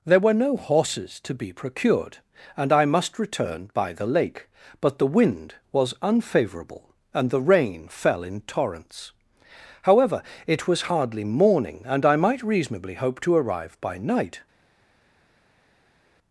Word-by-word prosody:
There 180 +3 +7
were 220 +2 +4
no 250 +4 +2
horses 150 -3 -1
to 145 - -8
be 115 -7 -10
procured, - - -1 0.4
and 140 0 -1
I 150 0 +7
must 175 +8 0
return 95 - -5
by - - -1
the - - -6
lake; - - -1 0.3
but - - +1
the - - +3
wind 220 - +2 0.2
was 130 -3 +1
unfavourable, 170 - -1 0.2
and 130 -2 0
the 135 +1 0
rain 125 - +3
fell 85 0 -1
in 95 +4 -10
torrents. 110 - -6 0.7
However, 245 +8 +5 0.2
it 160 +2 -1
was 175 -1 +1
hardly 125 -11 -1
morning, 170 - +2
and 135 +1 -1
I 150 -1 +7
might 200 - +2
reasonably 155 - -3
hope 130 -1 -3
to 175 -1 +2
arrive 85 - -2
by - - -7
night. - - -3
150 Hz, 145 wpm, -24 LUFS, -, 0.7 s, There